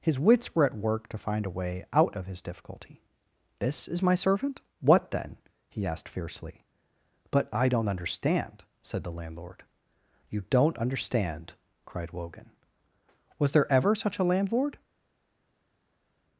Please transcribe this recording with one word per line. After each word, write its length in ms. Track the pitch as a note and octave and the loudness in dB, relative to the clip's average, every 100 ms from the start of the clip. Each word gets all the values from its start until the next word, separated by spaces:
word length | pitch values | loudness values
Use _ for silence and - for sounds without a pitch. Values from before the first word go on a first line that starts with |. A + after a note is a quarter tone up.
His 160 | - C3 | 0 2
wits 380 | E3 A#3+ - | 4 4 4
were 100 | E3 | 2
at 100 | C#3+ | 2
work 340 | A2 A2 A2 - | 2 0 0 -4
to 80 | G#2+ | -8
find 280 | - G#2+ | -2 -2
a 60 | G2 | -2
way 340 | F2+ F2+ F2+ - | -2 -4 -4 0
out 220 | D3+ D#3+ | 2 2
of 100 | G#2 | 0
his 160 | F#2 F#2 | -6 -8
difficulty. 600 | - - - - - - _ _ _ _ _ _ | -8 -12 -14 -16 -16 -20 _ _ _ _ _ _
"This 280 | B2+ - - | -2 -2 -4
is 140 | F3 | 0
my 140 | F#3 | 0
servant? 440 | F3+ F#3+ G3 C#4+ C4 _ _ | 2 0 0 -2 -8 _ _
What 320 | B2+ F#3 - | 6 6 4
then?" 260 | F2+ D2 - _ _ _ | -6 -6 -14 _ _ _
he 160 | A2 | -4
asked 240 | F#2+ D#2+ - | -4 -4 -6
fiercely. 540 | - E2 - D#2+ - _ _ _ _ _ _ _ | -8 -8 -10 -12 -14 _ _ _ _ _ _ _
"But 180 | E3+ - | -2 0
I 160 | A2 B2+ | 0 0
don't 180 | A#2+ G#2+ | 2 0
understand," 760 | F#2 F#2 - C#3+ F3 - - - _ | -4 -4 -4 0 -2 -4 -12 -20 _
said 220 | - G2 | -6 -6
the 80 | E2+ | -6
landlord. 520 | E2+ E2 E2 F2+ - - _ _ _ _ _ _ | -8 -10 -10 -14 -16 -20 _ _ _ _ _ _
"You 140 | G#2+ - | -6 2
don't 280 | B2 D3+ - | 4 4 2
understand!" 760 | A#2+ C3 - A2+ F2+ D#2 D#2+ - _ _ | -4 -4 -2 0 0 -4 -10 -18 _ _
cried 280 | - F2+ E2+ | -10 -8 -6
Wogan. 360 | F2+ E2 - - _ _ _ _ _ _ _ _ _ | -8 -10 -12 -20 _ _ _ _ _ _ _ _ _
"Was 140 | C#3+ | 2
there 200 | D#3 C#3 | 4 4
ever 240 | C3 F#3 | 4 4
such 240 | G#3+ G#3+ - | 0 -2 0
a 60 | |
landlord? 540 | F3+ F#3 G3 A#3 C#4+ - _ _ _ _ _ _ _ _ _ _ _ _ _ _ _ | 0 2 0 0 -2 -6 _ _ _ _ _ _ _ _ _ _ _ _ _ _ _